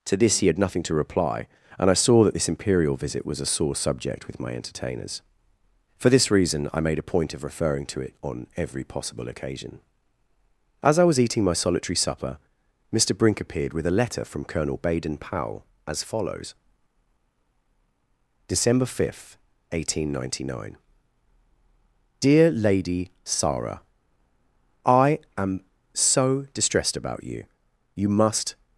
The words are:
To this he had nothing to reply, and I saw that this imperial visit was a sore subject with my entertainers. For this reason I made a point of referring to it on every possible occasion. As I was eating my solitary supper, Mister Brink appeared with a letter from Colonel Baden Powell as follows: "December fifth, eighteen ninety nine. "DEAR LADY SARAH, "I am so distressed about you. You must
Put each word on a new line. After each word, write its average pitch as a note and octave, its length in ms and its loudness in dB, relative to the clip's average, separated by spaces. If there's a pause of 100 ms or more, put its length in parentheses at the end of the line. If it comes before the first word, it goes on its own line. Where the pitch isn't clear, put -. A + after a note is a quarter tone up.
To G2 120 0
this G#2 220 4
he F#2+ 80 4
had E2 120 4
nothing F#2 240 0
to E2 100 -4
reply, D2 540 -2 (300)
and F#2+ 120 4
I F#2 60 6
saw A#2 280 6
that F#2+ 120 4
this - 140 -2
imperial E2+ 480 0
visit - 300 -6
was C#2+ 140 -6
a C#2 60 -6
sore C#2+ 300 -2
subject - 520 -4
with - 120 -16
my A#1+ 140 -6
entertainers. A#1 680 -10 (760)
For B2+ 120 4
this B2 220 6
reason D#2+ 400 2
I D#2 80 -2
made D#2+ 180 0
a - 160 -8
point D#2+ 200 0
of C#2+ 100 -10
referring C#2+ 440 -2
to - 120 -8
it C2 220 -10
on A#1+ 340 -8
every C2 280 -6
possible A#1+ 440 -10
occasion. C2 520 -12 (1000)
As D3 160 4
I F3+ 60 6
was D#3 140 4
eating A#2 260 2
my E2+ 100 2
solitary F2 420 -2
supper, C2+ 420 -4 (540)
Mister A2 200 2
Brink G#2 280 2
appeared C#2+ 320 -4
with D#2 140 -4
a F2+ 120 2
letter A#2 260 -2
from C#2+ 200 -10
Colonel C#2+ 320 -4
Baden E2 400 -2
Powell A1+ 480 -8 (220)
as - 180 -6
follows: B1+ 500 -8 (1900)
"December A#2+ 400 0
fifth, - 500 -6 (360)
eighteen D#2 400 -4
ninety C2 340 -6
nine. G#1+ 300 -10 (1400)
"DEAR D#3 300 6
LADY F#2 600 0 (140)
SARAH, A#1+ 560 -2 (1080)
"I C3 320 4 (180)
am F#2+ 260 -2 (320)
so C3+ 600 0
distressed - 420 0
about B1 280 -8
you. A#1 200 -10 (520)
You G2+ 120 0
must G#2+ 460 2 (220)